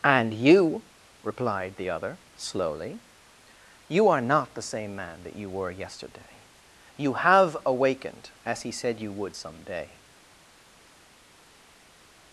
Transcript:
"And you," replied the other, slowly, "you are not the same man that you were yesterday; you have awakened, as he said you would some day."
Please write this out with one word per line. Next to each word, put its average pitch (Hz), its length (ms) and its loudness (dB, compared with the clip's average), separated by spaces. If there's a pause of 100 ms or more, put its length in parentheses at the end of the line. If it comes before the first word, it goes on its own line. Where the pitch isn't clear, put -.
"And 123 300 4
you," 160 500 6 (380)
replied 98 560 -6
the 90 120 -6
other, 95 300 -6 (160)
slowly, 90 640 -6 (880)
"you 202 200 4
are 156 140 6
not 131 340 2
the 117 60 -10
same 107 340 -8
man 87 300 -12
that 82 100 -12
you 98 160 -10
were 92 200 -4
yesterday; - 720 -16 (520)
you 139 180 -2
have 175 500 4
awakened, 131 640 0 (140)
as 117 160 -4
he 120 100 -8
said 113 300 -4
you 107 100 -8
would 98 260 -8
some 80 280 -14
day." 85 380 -10 (2250)